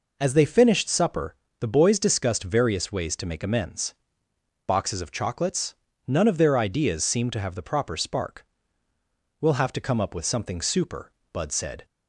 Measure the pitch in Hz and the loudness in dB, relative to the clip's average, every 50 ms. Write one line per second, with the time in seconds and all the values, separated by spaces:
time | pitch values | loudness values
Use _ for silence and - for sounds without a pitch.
0 | _ _ _ _ 143 135 127 160 147 - - 226 247 240 196 - - - - - | _ _ _ _ -2 2 4 4 4 6 6 6 6 6 6 2 0 -2 0 0
1 | 175 - - 80 71 - _ _ _ _ _ _ 123 113 104 139 160 196 220 196 | 0 0 0 -4 -6 -6 _ _ _ _ _ _ -6 2 4 6 6 6 4 4
2 | - 202 - - - 123 110 - - 92 98 117 123 117 101 87 - - 104 95 | 2 0 0 0 0 -2 -2 -2 -4 0 2 2 4 4 2 0 -4 -4 -4 -4
3 | 85 78 - - - 90 82 76 - 98 113 120 92 64 - - - - _ _ | -2 -4 -4 -6 -6 -6 -6 -4 -2 -2 -2 -2 -2 -4 -8 -8 -8 -8 _ _
4 | _ _ _ _ _ _ _ _ _ _ _ _ _ - 92 98 - - - 92 | _ _ _ _ _ _ _ _ _ _ _ _ _ 0 0 0 0 -2 -6 -6
5 | 87 - - - 113 107 123 - 170 190 - - - - - _ _ _ _ _ | -8 -8 -6 -4 -4 -4 -2 -2 -4 -4 -2 -4 -6 -6 -10 _ _ _ _ _
6 | _ - 127 156 208 233 180 151 165 151 139 123 110 101 92 143 156 110 82 78 | _ -2 2 4 4 2 4 4 4 4 4 2 0 0 -2 0 0 0 0 -2
7 | - - - 120 120 123 - 107 98 95 90 92 82 - 147 147 131 - 82 - | -2 -2 -2 -2 -2 -2 -2 -4 -6 -6 -6 -8 -8 -4 -4 -4 -2 -4 -6 -6
8 | - - - 135 92 - _ - _ _ _ _ _ _ _ _ _ _ _ _ | -6 -4 -4 -6 -6 -6 _ -18 _ _ _ _ _ _ _ _ _ _ _ _
9 | _ _ _ _ _ _ _ _ - 156 147 123 139 123 - 117 - - 123 113 | _ _ _ _ _ _ _ _ 0 0 2 2 0 -2 -2 -6 -2 -2 0 0
10 | 101 - - 87 82 - - 117 101 - 92 85 - - - 185 170 - - 69 | 0 -2 -4 -6 -4 -4 -4 -4 -4 -6 -8 -6 -4 -2 0 -2 -2 -2 -6 -12
11 | - _ _ _ _ _ - - 80 76 - - - 73 58 - - _ _ _ | -12 _ _ _ _ _ -8 -8 -6 -4 -6 -6 -6 -6 -10 -12 -16 _ _ _
12 | _ | _